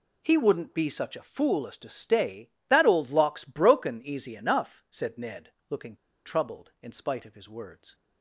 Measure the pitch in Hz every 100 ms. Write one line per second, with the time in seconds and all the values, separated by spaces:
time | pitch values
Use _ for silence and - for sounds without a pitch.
0 | _ _ - 320 226 170 160 - 151 -
1 | 127 - - - 294 170 113 - 113 -
2 | - 226 131 95 117 _ _ 285 311 170
3 | 127 147 151 - - 147 165 - 143 113
4 | 135 139 123 107 117 254 - - _ -
5 | 120 - 117 104 _ _ _ 143 120 110
6 | _ _ - 160 131 104 - _ 120 -
7 | - 127 107 107 98 113 101 - - _
8 | _ _